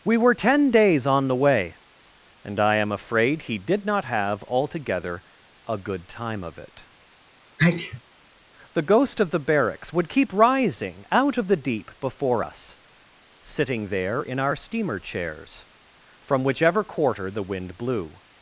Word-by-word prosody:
We 225 +2 +3
were 245 +1 +6
ten 265 +4 +4
days 195 - +6
on 135 0 +3
the 130 - +1
way, 130 - +3 0.7
and 100 +1 -10
I 105 0 +4
am 105 0 +1
afraid 115 +8 0
he 115 -3 -4
did 195 - -2
not 205 -2 0
have 100 0 -2
altogether 125 - -3 0.4
a 110 -2 -3
good 95 -2 -8
time 115 -3 -7
of 85 -4 -11
it. - - -18 1.9
The 170 - +1
ghost 225 - +3
of 205 -7 +2
the 175 - 0
Barracks 145 -1 0
would 175 +1 0
keep 270 - +2
rising 215 - +2
out 250 +5 +3
of 240 -5 -2
the 200 - +4
deep 125 - -6
before - - -1
us, - - -8 0.7
sitting 130 -8 -3
there 95 -1 -2
in 130 +1 -6
our 140 +1 +1
steamer 210 +6 -5
chairs, - - -8 0.6
from 135 -2 0
whichever 165 +9 +3
quarter 95 - -2
the 105 +1 -5
wind 95 -2 -8
blew. 120 - -5
135 Hz, 155 wpm, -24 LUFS, -, 1.9 s, were